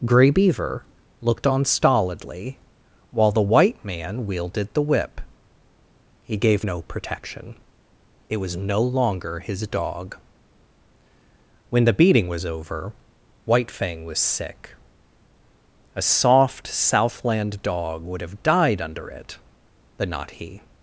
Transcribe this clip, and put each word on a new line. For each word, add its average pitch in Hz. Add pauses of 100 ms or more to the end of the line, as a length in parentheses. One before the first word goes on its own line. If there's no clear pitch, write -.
Grey 123
Beaver 147 (380)
looked 117
on 135
stolidly 107 (540)
while 110
the 107
white 123
man 95
wielded 95
the 147
whip. 143 (1040)
He 110
gave 107
no 90
protection. - (760)
It 110
was 92
no 98
longer 107
his 98
dog. 87 (1500)
When 120
the 113
beating 127
was 87
over 82 (500)
White 117
Fang 85
was 80
sick. - (1200)
A 95
soft -
southland 107
dog 82
would 90
have 90
died 156
under 80
it, - (580)
but 101
not 73
he. 85 (200)